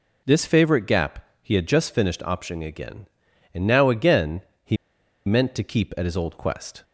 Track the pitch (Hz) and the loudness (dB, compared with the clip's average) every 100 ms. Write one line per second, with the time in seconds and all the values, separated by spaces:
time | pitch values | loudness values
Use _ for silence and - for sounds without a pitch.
0 | _ _ - 156 - 160 160 143 95 104 | _ _ 0 0 4 4 4 2 2 0
1 | 73 - _ _ - 101 82 143 - - | 0 -6 _ _ -2 -2 2 0 0 -2
2 | 95 - 85 90 - 85 80 76 58 107 | -2 -2 -6 -6 -6 -10 -10 -12 -14 -14
3 | 98 _ _ _ _ 87 98 127 139 113 | -20 _ _ _ _ -4 2 4 4 2
4 | 165 135 78 85 _ _ _ 110 _ _ | 2 2 0 -6 _ _ _ -6 _ _
5 | _ _ 101 113 127 - 104 120 95 - | _ _ -2 0 0 -4 -4 -2 -2 -4
6 | 90 87 82 - - - - - _ | -4 -4 -6 -6 -6 -6 -14 -20 _